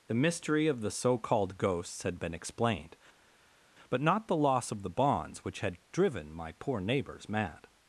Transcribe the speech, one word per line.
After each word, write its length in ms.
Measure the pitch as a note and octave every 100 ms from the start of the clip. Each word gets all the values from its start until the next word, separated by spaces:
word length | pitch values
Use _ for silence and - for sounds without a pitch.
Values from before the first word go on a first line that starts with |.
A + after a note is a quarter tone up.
| -
The 60 |
mystery 540 | A#2 D#3 E3 - D3+ D#3
of 140 | B2
the 100 | G#2
so 260 | - B2 B2+
called 400 | - A#2 F#2+ G2
ghosts 460 | G#2 F2 F2+ -
had 160 | G2 F2+
been 140 | E2+
explained, 640 | E2 - - A#2 F#2 D#2 - - _ _ _ _ _ _ - -
but 100 | C3+
not 280 | D#3 G3 -
the 80 | E3+
loss 360 | C#3+ B2+ -
of 100 | A2
the 80 | F#2+
bonds, 540 | F2 C#3+ G2 D2+ -
which 160 | F#2+ -
had 180 | G2+ F2+ _
driven 400 | - F#3+ G#2+ D2+
my 200 | D#2+ D#2+
poor 280 | - - A#2+
neighbors 480 | F#2 C3+ - - -
mad. 400 | G#2+ G2 - - _